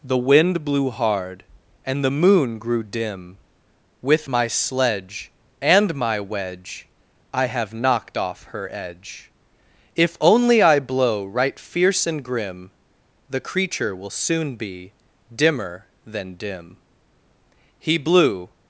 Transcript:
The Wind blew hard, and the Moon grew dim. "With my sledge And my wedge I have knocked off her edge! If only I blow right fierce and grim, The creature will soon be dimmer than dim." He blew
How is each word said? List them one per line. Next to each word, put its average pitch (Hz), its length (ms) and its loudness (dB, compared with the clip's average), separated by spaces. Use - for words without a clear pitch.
The 127 140 0
Wind 151 480 4
blew 143 240 0
hard, 101 560 -4
and 139 180 -4
the 135 140 0
Moon 156 400 4
grew 117 240 -2
dim. 101 560 -8
"With 143 300 2
my 120 180 0
sledge 113 880 -4
And 175 340 2
my 113 280 -2
wedge 95 680 -8
I 131 120 0
have 113 280 -4
knocked 120 420 -2
off 92 280 -6
her 98 160 -8
edge! 92 600 -14
If 170 240 2
only 233 420 6
I 160 160 6
blow 127 460 0
right 120 340 -2
fierce - 480 -2
and 156 180 -4
grim, 98 460 -6
The 131 120 -4
creature 127 560 -4
will 98 180 -10
soon 160 400 -2
be 95 400 -10
dimmer 110 540 0
than 98 280 -8
dim." 90 480 -10
He 160 160 0
blew 139 560 2